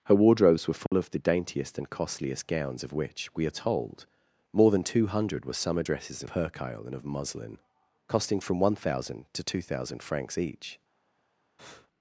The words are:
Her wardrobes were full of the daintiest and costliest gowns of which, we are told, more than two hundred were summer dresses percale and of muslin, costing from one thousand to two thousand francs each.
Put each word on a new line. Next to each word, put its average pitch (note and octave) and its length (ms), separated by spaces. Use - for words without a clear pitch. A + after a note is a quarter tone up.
Her G#2 100
wardrobes G2+ 520
were D#2 60
full - 240
of F2+ 140
the - 80
daintiest E2+ 580
and C#2 120
costliest - 580
gowns C#2 360
of C2 100
which, - 420
we D#2+ 100
are D2+ 60
told, B1+ 560
more G#2+ 200
than F#2+ 120
two A2+ 240
hundred G2 380
were B1+ 80
summer E2+ 300
dresses C#2 420
percale B1+ 640
and B1+ 80
of C2 100
muslin, C#2 540
costing G#2 340
from F2+ 180
one G2+ 160
thousand B1+ 600
to - 80
two - 180
thousand B1+ 400
francs - 380
each. - 400